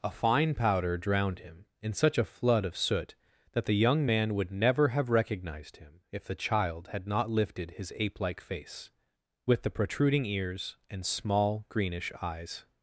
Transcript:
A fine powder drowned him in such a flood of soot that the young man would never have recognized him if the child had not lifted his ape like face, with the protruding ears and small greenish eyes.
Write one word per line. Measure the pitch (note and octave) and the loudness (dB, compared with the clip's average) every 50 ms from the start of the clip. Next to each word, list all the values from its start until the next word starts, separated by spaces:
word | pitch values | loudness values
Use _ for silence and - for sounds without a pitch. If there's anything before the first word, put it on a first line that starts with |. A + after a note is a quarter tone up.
| - | -4
A | G2+ | -6
fine | - - - A2+ A#2+ C#3 D#3+ D#3+ D3+ | -4 0 2 2 4 4 2 2 0
powder | - A#2 A2 G2 F#2 F2+ F2+ F2 | 2 2 2 2 2 2 0 -2
drowned | F2 - G2+ G2+ G2 G2+ G2 F#2 - | -2 0 2 2 2 2 0 -2 -6
him | - D#2 D#2+ E2 - _ _ _ | -10 -16 -18 -20 -20 _ _ _
in | - G#2+ G2+ | -6 -6 0
such | - - D#3 - | 2 2 2 4
a | - A2 | 2 -2
flood | - - - - A#2+ A#2+ A2 G2 | -2 -4 0 2 2 4 4 2
of | F#2 F#2+ | -2 -4
soot | - - - G#2+ F2+ F2+ - - _ _ _ _ _ _ _ | -4 -2 0 0 -2 -2 -6 -16 _ _ _ _ _ _ _
that | _ A#2 - | _ -4 0
the | - G#2+ | 2 4
young | G2+ A2+ A#2+ C#3+ D#3 D3 | 4 4 4 4 4 2
man | B2+ A2+ A2 G#2+ G#2+ G#2 | 2 2 2 2 0 0
would | G2+ F#2+ F2+ | -2 -2 -2
never | G2 G2 A2 B2 B2+ C#3 D3 C3 | -2 2 2 4 4 4 2 2
have | A#2 C#3+ C3+ A#2+ | 2 0 0 4
recognized | A#2 A2+ A2 - A2 F#2 F#2 E2+ D2+ D2+ D#2 - - | 4 2 2 2 -4 -6 -6 -8 -10 -10 -14 -16 -20
him | - D2+ D2 D#2 F2 _ _ | -20 -20 -20 -20 -20 _ _
if | - G2+ - | -10 -10 -6
the | - - | -6 -8
child | - - - A2+ G#2+ F#2+ F2 E2 E2+ F2 - | -6 -2 0 2 2 2 0 -4 -6 -10 -8
had | - G2 F2+ | -8 -8 -4
not | G2+ G2+ G#2+ - A#2 | -2 -2 -2 0 0
lifted | A2+ A2 G#2+ - - - F2 E2+ | 2 2 0 0 -2 -10 -10 -8
his | - - F#2+ - - | -8 -10 -10 -8 -4
ape | - G#2+ G#2 - - | -4 -4 -4 -2 -2
like | G2+ F2+ F#2 - | -4 -4 -4 -6
face, | - - A#2+ F2 - - - - - - _ _ _ _ _ _ _ _ _ _ _ | -8 -10 -10 -10 -8 -12 -16 -16 -16 -18 _ _ _ _ _ _ _ _ _ _ _
with | - B2 - - | 2 2 2 2
the | C3+ | -4
protruding | - - G#2+ - - - D3 C#3 C#3 D3 C3 | 0 0 -2 -2 2 2 2 4 4 2 0
ears | G2+ G2+ G2 F#2+ F2+ F#2 F#2+ - - - _ _ _ | 0 -2 -2 -2 -4 -6 -8 -10 -12 -14 _ _ _
and | G2+ F#2+ F#2 | -10 -6 -6
small | - - - - G#2 G2+ G2+ G#2 G#2 G#2+ G#2+ G#2+ | -6 -6 -4 -2 2 2 4 4 2 0 -2 -8
greenish | _ - A2 G2 F2+ F2 F2 - - - - | _ -2 0 0 0 -2 -4 -6 -8 -8 -6
eyes. | F#2+ F2 E2 E2 E2+ - - - - _ _ _ | -6 -6 -6 -6 -10 -12 -12 -16 -16 _ _ _